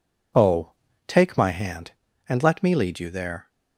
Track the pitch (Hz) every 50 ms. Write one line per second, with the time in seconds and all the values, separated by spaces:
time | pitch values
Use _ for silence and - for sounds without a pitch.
0 | _ _ _ _ _ _ _ 127 107 95 87 82 80 _ _ _ _ _ _ _
1 | _ - - 175 185 180 - - 104 95 87 87 107 92 87 82 85 - _ _
2 | _ _ _ _ _ - 131 123 143 156 165 - - 180 180 147 101 90 85 -
3 | 87 85 87 92 90 87 85 85 - _ _ _ _ _ _